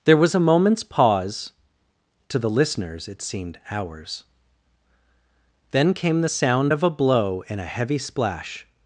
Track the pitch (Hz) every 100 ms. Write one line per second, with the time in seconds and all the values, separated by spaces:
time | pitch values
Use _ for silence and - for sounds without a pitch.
0 | - 156 165 190 165 165 196 214 - -
1 | 120 98 92 107 - _ _ _ _ _
2 | _ _ _ 131 113 110 151 - 87 82
3 | 104 98 - 82 87 82 - 104 90 78
4 | 78 - _ _ _ _ _ _ _ _
5 | _ _ _ _ _ _ _ 135 165 185
6 | 175 160 165 - 135 127 143 151 175 147
7 | 135 127 101 92 - 104 87 117 120 143
8 | - - 110 85 - - - _